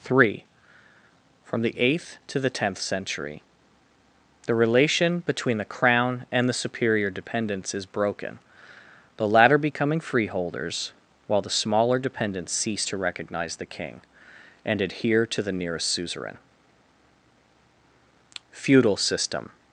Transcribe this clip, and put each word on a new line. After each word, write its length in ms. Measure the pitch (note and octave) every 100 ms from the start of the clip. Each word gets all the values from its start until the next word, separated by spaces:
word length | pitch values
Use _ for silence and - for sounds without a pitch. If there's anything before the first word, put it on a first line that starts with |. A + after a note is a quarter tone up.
Three, 420 | - B2+ A2+ G2 _ _ _ - - _ _ _ _ _
From 160 | - A#2
the 120 | A2+ -
eighth 400 | B2 D#3+ - - -
to 120 | C#3
the 100 | C3
tenth 320 | - G#2 F#2+
century. 600 | - F#2+ F#2+ - D2 D2+ _ _ _ _ _ _ _ _ _ _
The 100 | -
relation 680 | A#2 A2+ A#2+ D3+ - E3+ F3
between 320 | - C3 C3+ A2
the 80 |
crown 580 | G2+ - B2 A#2+ B2 B2 -
and 180 | B2 B2
the 40 |
superior 560 | A#2 A#2 - A#2 A2 G2+
dependents 640 | F#2 - - A2 G2 -
is 100 | G2+
broken; 540 | F#2 G2+ G#2 G2 - - _ - - - - - _ -
the 100 | G#2+
latter 320 | A2 A#2+ D3
becoming 400 | D3+ - D3 D#3+
freeholders, 920 | - B2+ G2+ F#2+ F2 B1 E2 - - - _ _ -
while 160 | G#2
the 120 | F#2+
smaller 440 | - A2 G#2+ A#2+ B2+
dependents 520 | C3 - G#2+ F#2 E2+
cease 360 | - A2+ G#2
to 120 | - G2
recognize 600 | F2+ - E2 F2 E2 -
the 80 |
king, 340 | F2+ - D#2+ A#1 _ _ - - - _
and 160 | - G#2
adhere 460 | F#2 - A2+ A2 A2+
to 160 | -
the 80 | G2+
nearest 420 | F#2 F2 E2 -
suzerain. 440 | - E2+ - A1 - _ _ _ _ _ _ _ _ _ _ _ _ _ _ _ _ _ _ _ - _
Feudal 420 | - - C3+ A#2
system. 560 | F#2 - F2+ - D2 - _ _